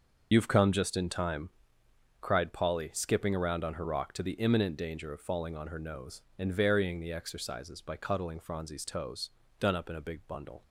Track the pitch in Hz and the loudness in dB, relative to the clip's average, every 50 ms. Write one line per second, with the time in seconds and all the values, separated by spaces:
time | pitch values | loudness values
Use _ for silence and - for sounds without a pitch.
0 | _ _ _ _ _ _ 110 113 - - - 107 98 98 90 98 92 - - 92 | _ _ _ _ _ _ 6 6 6 6 6 6 8 8 6 2 0 0 0 -2
1 | 92 87 - - 90 85 80 73 76 - _ _ _ _ _ _ _ _ _ _ | -2 -2 -2 -2 -2 0 -2 -4 -6 -10 _ _ _ _ _ _ _ _ _ _
2 | _ _ _ _ - - 101 90 85 82 - - 90 85 87 82 78 - - - | _ _ _ _ 0 2 4 4 2 0 -2 0 2 2 2 0 -2 -4 -6 -8
3 | - - 113 101 - 101 98 92 87 85 85 82 82 80 78 87 85 80 78 69 | 0 2 2 2 4 2 2 2 2 0 0 0 -2 -4 -4 -4 -4 -2 -2 -2
4 | 69 - - - 87 92 - - 113 117 117 113 101 92 78 76 87 82 80 78 | -2 -4 -6 -4 -4 -4 -2 0 4 4 6 6 4 2 0 -4 -6 -6 -6 -8
5 | 80 76 73 - - - 92 87 82 82 82 76 76 78 80 80 78 80 78 67 | -8 -10 -10 -10 -4 -4 -2 -2 -2 -4 -6 -6 -8 -8 -6 -6 -6 -8 -8 -8
6 | 64 - - - _ _ _ - 92 95 90 95 104 101 104 104 98 90 87 85 | -10 -12 -14 -18 _ _ _ -4 -2 0 2 4 6 6 6 6 4 2 -2 -4
7 | 82 82 82 82 - - - 80 - - 64 60 65 - - - - - 78 - | -6 -6 -6 -6 -8 -8 -10 -8 -8 -8 -8 -8 -10 -12 -14 -12 -10 -10 -10 -8
8 | - - 101 92 90 82 80 80 - - 85 80 80 80 76 71 - - - 90 | -2 -2 0 0 0 -4 -6 -8 -8 -8 -8 -6 -6 -8 -10 -10 -10 -6 -6 -6
9 | 73 60 64 - - - _ _ _ _ _ _ - 101 92 85 - - 85 80 | -6 -6 -8 -10 -12 -12 _ _ _ _ _ _ 2 2 2 0 -4 -6 -8 -8
10 | 73 - 82 76 - - 78 73 71 - - - _ _ | -6 -8 -10 -10 -10 -12 -10 -10 -10 -12 -16 -18 _ _